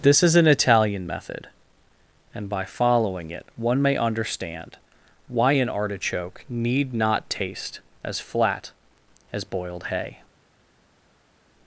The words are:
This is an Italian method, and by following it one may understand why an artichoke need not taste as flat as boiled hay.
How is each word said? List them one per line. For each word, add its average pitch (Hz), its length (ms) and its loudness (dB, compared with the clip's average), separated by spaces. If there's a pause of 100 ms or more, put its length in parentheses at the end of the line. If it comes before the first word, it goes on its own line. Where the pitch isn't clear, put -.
This 143 200 6
is 170 120 4
an 170 120 8
Italian 110 580 4
method, - 400 -8 (880)
and 104 160 -8
by 95 160 -4
following 107 640 0
it 82 160 -10 (100)
one 120 280 0
may 139 140 2
understand 107 800 -4 (500)
why 123 240 2
an 131 180 2
artichoke 98 680 -4 (100)
need 123 460 -2
not 110 340 0
taste - 520 -8 (220)
as - 160 -6
flat - 520 -2 (600)
as 104 120 -6
boiled 90 480 -8
hay. 95 300 -6 (1400)